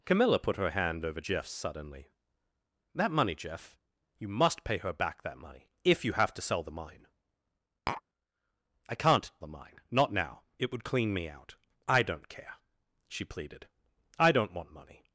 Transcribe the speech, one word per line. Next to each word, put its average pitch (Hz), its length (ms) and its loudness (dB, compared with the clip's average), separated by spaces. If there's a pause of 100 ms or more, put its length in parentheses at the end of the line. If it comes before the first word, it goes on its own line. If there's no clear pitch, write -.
Camilla 190 340 4
put - 180 0
her 92 140 0
hand 82 340 0
over 80 160 -4
Jeff's 85 320 -4
suddenly. 73 560 -8 (880)
"That 185 160 0
money, 123 240 2
Jeff, - 420 -10 (420)
you 104 100 -8
must 135 360 2
pay 104 140 -2
her 92 140 -4
back 82 300 -4
that 67 140 -8
money, 67 340 -20 (120)
if 175 220 4
you 110 80 0
have 107 220 2
to - 80 -6
sell 87 200 0
the 78 80 -10
mine." 78 380 -12 (1800)
"I - 60 -6
can't 143 460 4
the 80 80 -12
mine, 76 320 -16 (100)
not 131 220 2
now. 87 300 -4 (180)
It 123 120 -2
would 123 120 -8
clean 113 300 0
me 85 160 -4
out." - 260 -18 (320)
"I 131 160 6
don't 85 240 -4
care," - 280 -16 (520)
she - 160 -8
pleaded. - 440 -10 (520)
"I 165 140 8
don't 113 200 2
want 85 200 -8
money. - 300 -20 (120)